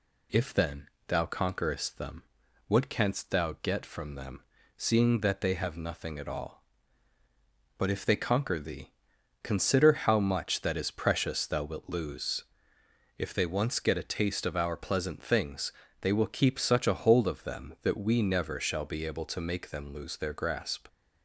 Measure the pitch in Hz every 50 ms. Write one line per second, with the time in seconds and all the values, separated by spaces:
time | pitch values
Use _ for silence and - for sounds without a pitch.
0 | _ _ _ _ _ _ - 117 123 - - - 87 73 71 71 - _ _ _
1 | _ - 90 85 85 82 - - 95 92 87 - 85 80 71 - - - - -
2 | 73 71 73 78 _ _ _ _ _ _ _ _ _ _ 104 120 139 - - -
3 | 110 98 95 - - _ - 90 85 82 78 - - 92 95 101 - - - -
4 | 76 73 69 67 67 67 - - _ _ _ _ _ _ _ _ - - 113 117
5 | 120 120 120 110 98 101 92 - - 95 92 87 95 90 80 85 82 82 80 -
6 | - 82 78 73 73 71 67 69 - - - _ _ _ _ _ _ _ _ _
7 | _ _ _ _ _ _ _ _ _ _ _ _ _ _ _ - 98 95 101 -
8 | - - 104 - - - 120 135 139 - 90 78 73 78 73 69 - _ _ _
9 | _ _ _ _ _ _ _ _ - - 110 98 - - - 131 147 117 117 -
10 | - - 110 107 101 98 95 85 - - - - - 85 82 82 - - - -
11 | - 107 95 - - - 73 - - - 80 76 76 73 78 78 - - - 85
12 | 80 73 69 69 - - - - - _ _ _ _ _ _ _ _ _ _ _
13 | _ _ _ - - - - - 92 82 87 98 110 127 - - - 110 95 85
14 | 80 - - - 107 101 - - - 92 80 90 85 85 85 - - - 98 95
15 | 87 92 78 - - - 120 110 85 71 71 - - - _ - - _ _ _
16 | - 95 104 107 110 - - - 143 131 - - - - 123 123 - 110 92 -
17 | - 113 117 127 110 90 76 - - 71 64 - 67 69 - _ _ 98 - -
18 | 98 107 117 120 107 95 92 90 82 - 71 71 - - - 78 76 - 80 78
19 | 80 80 76 82 78 - - 90 85 85 87 90 - - - 73 71 71 71 73
20 | 71 65 - - 80 76 76 - 90 82 78 - - - - - _ - _ _
21 | _ _ _ _